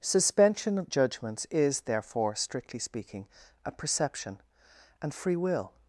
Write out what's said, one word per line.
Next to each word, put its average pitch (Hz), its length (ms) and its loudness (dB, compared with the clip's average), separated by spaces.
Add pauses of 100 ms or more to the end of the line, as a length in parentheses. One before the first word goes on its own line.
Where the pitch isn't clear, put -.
Suspension 202 760 4
of 175 100 -6
judgments 123 640 0
is, 143 300 2
therefore, 110 520 -2
strictly - 460 -6
speaking, 104 480 -10 (380)
a 123 60 -6
perception, - 680 -4 (640)
and 147 120 -4
free 180 220 -2
will. 170 380 -2 (160)